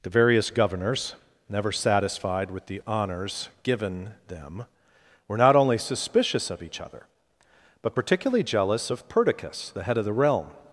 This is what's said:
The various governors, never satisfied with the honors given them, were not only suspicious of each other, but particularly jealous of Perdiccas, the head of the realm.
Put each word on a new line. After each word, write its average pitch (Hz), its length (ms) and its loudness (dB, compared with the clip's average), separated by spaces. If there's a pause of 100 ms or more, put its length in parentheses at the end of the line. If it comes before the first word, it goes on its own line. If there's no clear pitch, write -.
The 92 60 -8
various 117 400 4
governors, 104 640 -2 (320)
never 104 240 -2
satisfied 98 800 0
with 92 160 -12
the 98 220 -10
honors 98 640 -6 (140)
given 101 500 -4 (140)
them, 85 380 -14 (600)
were 104 100 -4
not 127 180 8
only 135 220 6
suspicious - 720 -2
of 87 140 -8
each - 180 -14
other, - 240 -16 (760)
but - 140 -4
particularly 208 500 0
jealous 107 480 0
of - 180 -8
Perdiccas, - 640 -2
the 92 100 -10
head 117 140 0
of 107 80 0
the 104 80 -2
realm. 120 340 0 (260)